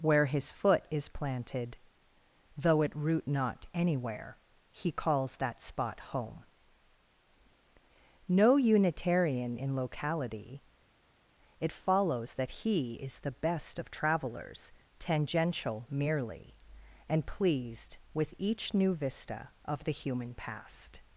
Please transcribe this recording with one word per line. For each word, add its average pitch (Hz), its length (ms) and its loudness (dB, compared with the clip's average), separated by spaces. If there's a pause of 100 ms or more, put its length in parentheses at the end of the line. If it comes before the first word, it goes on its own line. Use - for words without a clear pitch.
Where 151 240 6
his 135 260 -2
foot - 380 4
is 147 200 -2
planted 123 680 -6 (800)
(though 156 240 6
it 151 140 2
root 151 320 0
not 139 440 0
anywhere), 127 680 -2 (320)
he - 200 -4
calls 135 440 0
that 123 260 -4
spot - 380 -4
home. - 440 -6 (1800)
No 208 300 8
Unitarian 175 1000 4
in 135 180 -2
locality, 131 880 -4 (960)
it 160 120 -2
follows 175 640 0
that - 320 -6
he 143 280 2
is - 260 -8
the 135 180 -6
best 160 400 -2
of - 140 -8
travelers, 139 800 -2 (260)
tangential 151 960 0
merely, 139 640 -2 (520)
and 156 200 0
pleased 127 720 0 (140)
with 156 280 0
each 208 340 -2
new 190 220 4
vista 135 540 -6 (140)
of 147 200 -4
the 151 100 0
human 123 400 -4
Past. - 680 -12 (120)